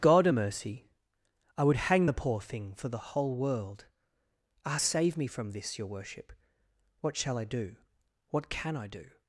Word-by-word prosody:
God 170 Hz, +3 st, +10 dB
a 180 Hz, -, +7 dB
mercy, 105 Hz, +1 st, -2 dB, 0.7 s
I 145 Hz, -, +2 dB
would 145 Hz, +1 st, +7 dB
hang 185 Hz, -1 st, +5 dB
the 150 Hz, -, +5 dB
poor 125 Hz, -4 st, -1 dB
thing 100 Hz, -1 st, -9 dB
for 135 Hz, -, -7 dB
the 120 Hz, -2 st, -5 dB
whole 140 Hz, +3 st, -2 dB
world! 120 Hz, -7 st, -3 dB, 0.8 s
Ah, -, -, -2 dB
save 165 Hz, +1 st, +4 dB
me 150 Hz, -4 st, -1 dB
from 120 Hz, -4 st, -6 dB
this, 105 Hz, +2 st, -6 dB
your 110 Hz, -, -5 dB
worship 100 Hz, 0 st, -11 dB, 0.7 s
what 155 Hz, -2 st, -2 dB
shall 130 Hz, -5 st, 0 dB
I 110 Hz, -, -3 dB
do, 110 Hz, -4 st, -5 dB, 0.5 s
what 150 Hz, 0 st, -2 dB
can 160 Hz, -1 st, -3 dB
I 120 Hz, -8 st, -7 dB
do?" 100 Hz, -, -15 dB
125 Hz, 180 wpm, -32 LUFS, 105-150 Hz, 0.8 s, God